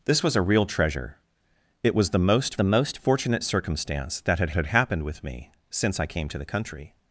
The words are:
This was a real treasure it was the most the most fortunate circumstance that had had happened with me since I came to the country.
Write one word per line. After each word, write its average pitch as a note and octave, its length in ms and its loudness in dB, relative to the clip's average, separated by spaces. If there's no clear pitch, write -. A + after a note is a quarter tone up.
This D3+ 180 2
was D3+ 120 0
a G#2+ 60 4
real G2+ 240 4
treasure C#2+ 520 -2
it A#2 140 2
was G#2 140 4
the G2 100 2
most G#2 360 2
the G2+ 100 2
most A2 340 2
fortunate C3 460 0
circumstance D2 760 -4
that E2+ 180 0
had E2+ 160 0
had E2 120 0
happened A2 360 0
with D2 200 -8
me B1 300 -12
since - 280 -2
I D#2 60 -2
came D#2 240 -6
to - 100 -8
the D2 60 -8
country. D#2 520 -8